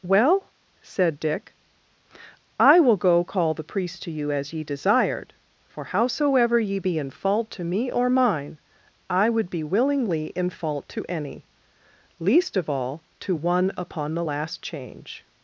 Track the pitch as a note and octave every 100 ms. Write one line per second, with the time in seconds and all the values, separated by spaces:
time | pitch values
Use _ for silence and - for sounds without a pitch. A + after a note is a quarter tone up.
0 | F3 F#3+ B3+ F#4+ - _ _ _ - -
1 | F3 D3 D#3 F3 - _ _ _ _ _
2 | _ - - - _ - A#3+ F4 C4+ G3+
3 | F#3 F3 F3+ G3 E3 D#3 D3+ G3+ F3+ -
4 | - D#3 D3 C#3+ C#3 D#3+ D3+ C#3+ F#3+ B3
5 | F#3 A#2+ - _ _ _ _ - C#3 F#3
6 | B3 - D4 C4 A#3+ A#3 G#3 G3 F#3 D#3+
7 | C#3 - G3 G#3 A3+ - E3+ F#3+ C4 -
8 | B3 B3+ B3 D#3 C#3+ D#3+ _ _ _ _
9 | _ F3+ A3 A3+ F3+ E3+ D3+ G3 C#4 C#4+
10 | A3+ D#3+ D3+ - F3+ - D#3+ D3 - A3+
11 | - E3+ D3 D3+ _ _ _ _ _ _
12 | _ _ E3+ C#4+ E4+ G3 D#3 C#3 B2 D#3
13 | _ _ - E3 E3 F3+ F#3+ - F3 E3+
14 | D3 E3 E3 D3 D#3+ - - D3 B2 -
15 | C#3 - _ _